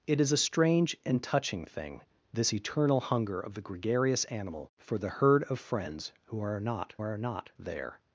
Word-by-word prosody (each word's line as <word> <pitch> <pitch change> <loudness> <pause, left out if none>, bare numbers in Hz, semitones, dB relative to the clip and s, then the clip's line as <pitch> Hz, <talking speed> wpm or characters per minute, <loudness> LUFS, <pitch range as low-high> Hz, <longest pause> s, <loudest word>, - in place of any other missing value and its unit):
It 150 -1 +3
is 145 -1 +5
a 150 - +5
strange 165 +2 +4
and 125 -1 +2
touching 130 - -1
thing, 70 -4 -10 0.3
this 115 -1 +3
eternal 140 +6 +2
hunger 115 -6 -1
of 100 - -8
the 105 - -8
gregarious 120 +7 +1
animal 95 -9 -8
for - - -4
the - - -4
herd 140 +2 +6
of 130 - -4
friends 90 -12 -5
who 110 - -7
are 105 0 -3
not 115 +2 -4
are 110 0 -4
not 120 +2 -6
there. - - -8
115 Hz, 185 wpm, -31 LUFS, 105-140 Hz, 0.3 s, herd